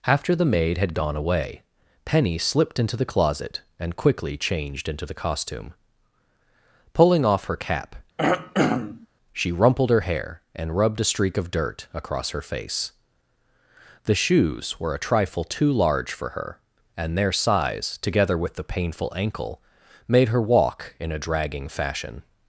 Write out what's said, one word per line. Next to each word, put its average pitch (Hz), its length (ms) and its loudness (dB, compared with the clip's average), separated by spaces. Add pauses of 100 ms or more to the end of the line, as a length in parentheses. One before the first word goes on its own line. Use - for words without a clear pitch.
After 143 300 2
the 170 100 2
maid 87 340 2
had 90 160 0
gone 76 200 -2
away, 78 460 -2 (440)
Penny 101 340 2
slipped - 400 0
into 113 180 0
the - 80 0
closet 76 560 0 (180)
and 85 160 -6
quickly 85 400 0
changed 73 540 -4
into 73 160 -6
the 76 80 -10
costume. - 640 -6 (1160)
Pulling 170 300 6
off 101 220 4
her 85 100 -2
cap, - 400 -6 (1400)
she - 180 -2
rumpled 120 380 4
her 113 120 4
hair 82 400 -6 (120)
and 80 240 -4
rubbed 107 220 2
a 107 60 0
streak 95 300 0
of 90 140 -2
dirt 73 440 -4
across 71 360 -6
her 73 120 -6
face. - 500 -8 (1120)
The 107 100 2
shoes 98 680 2
were 80 140 -2
a 71 60 -6
trifle 98 440 0
too - 280 0
large 76 400 2
for - 180 -8
her, - 300 -10 (360)
and 82 220 -2
their 98 140 2
size, 71 680 0
together 92 400 2
with 85 160 -2
the 90 100 -8
painful - 520 -4
ankle, 98 440 -4 (480)
made 123 200 6
her 117 140 2
walk 104 580 2
in 80 120 -4
a 78 60 -4
dragging 73 500 -2
fashion. - 560 -6 (240)